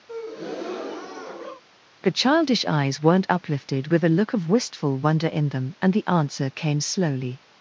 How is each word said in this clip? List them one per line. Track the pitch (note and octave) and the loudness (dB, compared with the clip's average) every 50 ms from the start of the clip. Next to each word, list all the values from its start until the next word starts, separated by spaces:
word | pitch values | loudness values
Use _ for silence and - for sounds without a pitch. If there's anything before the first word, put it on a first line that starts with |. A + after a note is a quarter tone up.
| _ - A#4 A4+ A4+ A4+ A4 - - B4 - - - - F4+ F4+ - C#4 - - - - - - F2+ F2 E2+ - - - - - _ _ _ _ _ _ _ _ | _ -12 -12 -10 -10 -10 -12 -10 -10 -10 -8 -8 -8 -8 -8 -8 -8 -10 -10 -12 -12 -12 -14 -14 -14 -14 -14 -14 -14 -14 -14 -16 _ _ _ _ _ _ _ _
The | - G3 | -2 -2
childish | - - - B3+ D4 E4 D#4+ C#4 A#3+ - - | 0 2 2 4 4 4 4 2 0 0 0
eyes | - E3 D3 C#3 C3+ C3+ D3 | 0 2 2 2 0 0 2
weren't | D3 D#3+ F3 F#3+ F#3+ - | 4 4 6 6 4 2
uplifted | F3+ F3 - - D3+ C3+ - - C#3 C3+ C3+ D3+ | 0 -2 0 -2 -4 -4 -2 -4 -4 -4 0 2
with | E3+ E3 | 2 4
a | E3+ E3 | 4 4
look | D#3+ E3+ A3 - - | 4 4 2 0 0
of | G#3+ E3 D#3 | -2 2 2
wistful | G3 B3 - - - - - C#3+ C3+ C3 | 2 2 0 -2 -8 -4 -2 -2 -2 2
wonder | C3+ D3+ D#3 D#3 E3 D#3+ | 2 2 2 4 2 0
in | - D#3+ D3 C#3+ | 0 0 0 0
them, | - C3+ B2+ C3 F3 _ | 0 -2 -4 -6 -4 _
and | - F#3+ F#3 | 2 2 2
the | G#3+ - - | 2 0 2
answer | F3+ E3+ D3 C#3 - - C#3+ C3 | 2 2 2 0 -2 -4 -4 -4
came | _ - - D3+ D3 D3 | _ -2 -2 0 0 0
slowly. | D3 - - G3+ F#3 D3+ C3+ C3 C3+ B2 B2+ - _ _ _ _ | -2 -2 -2 0 0 0 0 -2 -4 -6 -8 -10 _ _ _ _